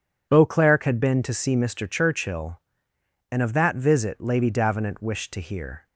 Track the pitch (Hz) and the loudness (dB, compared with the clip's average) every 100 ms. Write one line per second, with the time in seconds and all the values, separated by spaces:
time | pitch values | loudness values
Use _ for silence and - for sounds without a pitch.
0 | _ _ _ 147 156 - 156 151 147 120 | _ _ _ 4 6 4 4 4 2 0
1 | 135 131 120 117 - 127 120 - 104 - | 2 0 -2 -4 -2 0 0 -4 -8 -2
2 | 165 151 - 85 80 82 _ _ _ _ | -2 -2 -6 -6 -8 -12 _ _ _ _
3 | _ _ _ 123 120 135 165 131 135 151 | _ _ _ -2 0 2 0 0 2 2
4 | 107 - 117 123 120 110 110 107 107 - | 0 -6 -2 0 0 2 0 0 -4 -6
5 | 110 104 - - 85 95 69 73 _ | -6 -6 -8 -12 -8 -8 -8 -12 _